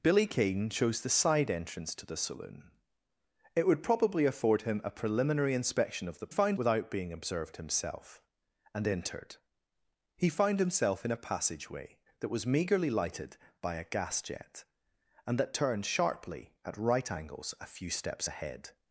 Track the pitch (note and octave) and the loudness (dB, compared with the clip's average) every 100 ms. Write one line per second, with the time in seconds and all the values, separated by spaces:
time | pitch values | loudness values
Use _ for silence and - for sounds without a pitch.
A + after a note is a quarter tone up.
0 | D#3+ G3+ A3 - G2+ F#2+ A2 - A#2 A2+ | 6 6 4 4 4 2 -2 2 2 2
1 | B2+ - E3 D3+ C3 E2+ E2 - D#2+ - | 0 2 4 4 2 0 -4 -8 -8 -10
2 | - E2 - C2+ - G1+ - _ _ _ | -8 -6 -6 -6 -10 -14 -20 _ _ _
3 | _ _ _ _ _ - F3+ D#3 - A3+ | _ _ _ _ _ 0 4 2 4 2
4 | G#3+ F#3 C#3+ - A2+ G#2+ A#2 G#2 G2+ - | 4 4 2 4 4 4 2 -2 -4 -4
5 | A2 A2 C#3 D3+ C#3 B2+ B2 - A2 - | 0 2 2 2 2 0 0 0 0 -2
6 | F2+ - - - G3+ G3 A#2+ A2+ - G2 | -8 -8 -4 2 2 2 2 2 0 -4
7 | F2+ E2 - F2 D#2+ - D#2 - E2 - | -4 -8 -4 -4 -4 -8 -4 -4 -4 -8
8 | - - _ _ _ _ _ G#2 G#2+ F#2 | -14 -20 _ _ _ _ _ -2 0 0
9 | - - - - _ _ _ _ _ _ | -4 -10 -14 -20 _ _ _ _ _ _
10 | _ _ F3+ - G3+ G3 F3+ - G#2+ F#2+ | _ _ 0 4 2 4 0 2 2 2
11 | A#2+ A#2 - F2+ - D#2+ - D2+ - - | -2 -4 -4 -2 -2 -4 -8 -10 -12 -18
12 | _ _ A2 A2+ A2+ C#3 F3+ G3 D#3+ G#2+ | _ _ -4 -2 2 0 2 2 2 0
13 | E2+ - C2+ - - _ F2+ E2 E2+ G#2+ | -2 -4 -12 -14 -20 _ -4 -4 -4 -4
14 | E2+ - - - - - - _ _ _ | -2 -4 -6 -12 -12 -20 -20 _ _ _
15 | _ _ - A#2+ B2+ - C#3 G#2+ G2 - | _ _ -2 0 0 2 0 0 -2 2
16 | E2+ - - D2 - _ - G2+ A#2 B2 | 0 0 -8 -12 -12 _ -10 -2 2 2
17 | - E2 D#2 - - - - - F2+ - | 0 -6 -6 -10 -10 -12 -16 -10 -6 -4
18 | E2+ - E2 - D2+ B1 - _ _ | -4 -4 -6 -6 -8 -8 -16 _ _